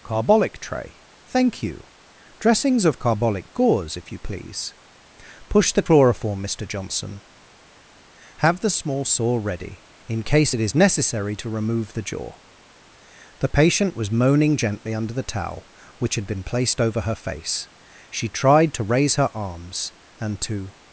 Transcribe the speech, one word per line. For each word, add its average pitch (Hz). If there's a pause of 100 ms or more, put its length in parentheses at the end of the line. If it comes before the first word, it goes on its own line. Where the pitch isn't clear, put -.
Carbolic 127
tray. - (200)
Thank -
you! - (500)
Dressings 233
of 160
carbolic 110
gauze, 135
if -
you -
please! - (720)
Push -
the 196
chloroform, 120
Mister 101
Johnson. 98 (1160)
Have 175
the 214
small 139
saw 120
ready 98 (220)
in 113
case 147
it 120
is 110
necessary 113
to 113
remove 110
the 110
jaw." - (1000)
The 139
patient 175
was 104
moaning 139
gently 107
under 110
the 127
towel 85 (300)
which -
had 104
been 95
placed 123
over 113
her 113
face. - (420)
She -
tried 151
to 107
raise 127
her 139
arms 87 (260)
and 107
to 98 (200)